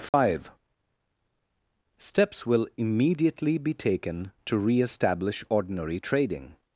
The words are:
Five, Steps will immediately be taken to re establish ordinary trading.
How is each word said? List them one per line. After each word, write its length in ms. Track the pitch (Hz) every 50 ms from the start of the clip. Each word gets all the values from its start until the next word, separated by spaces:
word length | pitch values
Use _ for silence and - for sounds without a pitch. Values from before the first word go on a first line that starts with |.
Five, 500 | - - - 143 131 104 85 71 - - - _ _ _ _ _ _ _ _ _ _ _ _ _ _ _ _ _ _ _ _ _ _ _ _ _ _ _ _ _
Steps 460 | - - - - 101 - - - -
will 220 | 117 120 113 113 - _
immediately 840 | - 117 113 110 110 127 165 180 147 160 160 - - 156 151 160 156
be 140 | 139 151 156
taken 580 | - - 117 95 87 - 87 85 85 92 98 _ _ _
to 120 | - 113
re 260 | 104 98 110 120 123
establish 640 | 123 117 - - - 98 90 85 92 101 101 - - _
ordinary 500 | 110 107 92 90 98 90 80 78 82
trading. 600 | 92 - - 135 139 143 104 82 69 67 64 - _ _ _ _